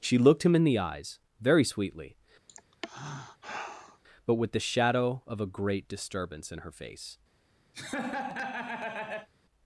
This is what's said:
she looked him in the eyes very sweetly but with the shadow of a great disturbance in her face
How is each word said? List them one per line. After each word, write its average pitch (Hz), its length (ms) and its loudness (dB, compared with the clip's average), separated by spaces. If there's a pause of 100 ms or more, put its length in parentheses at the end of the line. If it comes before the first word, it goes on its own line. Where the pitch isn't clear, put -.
she - 160 2
looked 139 260 8
him 175 120 8
in 165 80 6
the 135 160 4
eyes 76 400 -6 (200)
very 135 240 6
sweetly 80 540 -4 (2000)
but 117 100 4
with 113 160 0
the 107 80 0
shadow 123 640 2
of 107 140 -8
a 107 60 -2
great 98 420 -2
disturbance 90 640 -8
in 80 100 -10
her 82 120 -14
face - 480 -16 (2500)